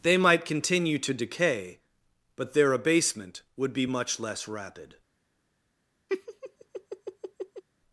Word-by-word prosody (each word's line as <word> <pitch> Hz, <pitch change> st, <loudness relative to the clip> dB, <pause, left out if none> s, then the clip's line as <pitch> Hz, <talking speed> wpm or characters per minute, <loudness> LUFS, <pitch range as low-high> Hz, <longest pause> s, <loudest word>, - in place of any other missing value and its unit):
They 175 Hz, +2 st, +6 dB
might 170 Hz, -2 st, +6 dB
continue 160 Hz, 0 st, +1 dB
to 135 Hz, 0 st, -2 dB
decay, 120 Hz, -, -2 dB, 0.6 s
but -, -, -8 dB
their 145 Hz, -3 st, +5 dB
abasement 125 Hz, -, +1 dB
would 135 Hz, 0 st, -3 dB
be 130 Hz, -1 st, 0 dB
much 125 Hz, -1 st, -2 dB
less 110 Hz, -2 st, -7 dB
rapid. 105 Hz, -3 st, -13 dB
135 Hz, 100 wpm, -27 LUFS, 110-165 Hz, 0.6 s, They